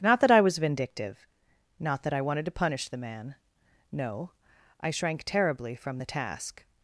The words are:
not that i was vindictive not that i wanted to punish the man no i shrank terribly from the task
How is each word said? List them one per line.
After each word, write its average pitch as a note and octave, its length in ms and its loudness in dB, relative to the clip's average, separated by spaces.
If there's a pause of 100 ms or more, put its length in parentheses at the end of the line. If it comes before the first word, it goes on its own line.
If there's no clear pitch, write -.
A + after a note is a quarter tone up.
not A3+ 200 6
that B3+ 100 8
i A3+ 100 10
was F#3+ 160 4
vindictive C3+ 680 -4 (520)
not D3+ 240 -4
that D3 100 -2
i C#3 80 -2
wanted D3 240 -2
to F3 60 -4
punish D3+ 380 -2
the B2+ 80 -10
man A#2 380 -12 (560)
no C3 400 -6 (500)
i D#3+ 80 -2
shrank D#3+ 360 -4
terribly C3 500 -2
from B2+ 240 -8
the B2+ 80 -8
task - 580 -8 (200)